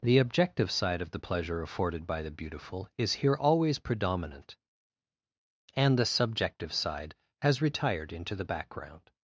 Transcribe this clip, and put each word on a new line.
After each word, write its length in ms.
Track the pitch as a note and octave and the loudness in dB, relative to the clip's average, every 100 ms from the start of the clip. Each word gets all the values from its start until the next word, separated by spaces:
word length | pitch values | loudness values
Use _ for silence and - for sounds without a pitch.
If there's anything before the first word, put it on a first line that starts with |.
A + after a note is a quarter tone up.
The 140 | A#2+ B2+ | 6 6
objective 540 | B2 - F3 - G#2 | 6 2 2 2 0
side 280 | - F#2+ F2 | 2 0 0
of 120 | E2+ | -4
the 80 | - | -8
pleasure 440 | - F2+ E2 E2+ | -2 -2 0 -4
afforded 460 | D#2 - F2+ E2 E2 | -4 0 0 0 -4
by 160 | D#2+ | -4
the 80 | D#2 | -4
beautiful 580 | D#2 D#2 D2+ - F#2 F#2+ - | -8 -10 -10 -10 -10 -10 -4
is 180 | A2+ | -2
here 200 | - C#3 | 2 2
always 440 | C#3 D3 E3 D#3+ C#3+ | 4 4 4 2 0
predominant, 760 | - A2+ G2 F#2 D#2+ C#2+ - - _ _ _ _ _ _ _ _ _ _ _ | -2 0 2 0 -2 -10 -16 -20 _ _ _ _ _ _ _ _ _ _ _
and 240 | - C#3 B2 | 2 4 4
the 80 | A#2 | 2
subjective 640 | - A#2+ A2 F#2 _ D#2+ | 2 0 2 -2 _ -6
side 440 | - E2 D2 D#2 - _ _ | -4 -4 -6 -10 -14 _ _
has 200 | C#3 B2+ | 0 2
retired 500 | D3+ - C#3 F2 D#2 | 0 0 -2 -2 -4
into 240 | E2 F2+ G2 | -8 -6 -6
the 80 | |
background. 680 | F2 E2 - - C#2+ D2 _ _ | -4 -4 -4 -10 -12 -16 _ _